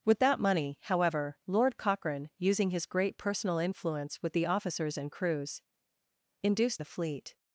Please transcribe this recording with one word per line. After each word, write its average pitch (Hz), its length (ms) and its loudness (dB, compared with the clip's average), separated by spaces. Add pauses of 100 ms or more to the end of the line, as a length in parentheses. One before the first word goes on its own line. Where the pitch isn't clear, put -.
With 220 140 6
that 269 220 4
money, 170 420 2
however, 160 640 0
Lord 233 320 2
Cochrane, 156 640 -2
using 190 320 2
his 175 160 -4
great 190 300 -2
personal 196 420 -2
influence 160 640 -4
with 165 100 -2
the 165 140 0
officers 165 500 -2
and 147 140 -6
crews, 151 500 -4 (800)
induced 208 400 0
the - 140 -10
fleet. 156 440 -6 (200)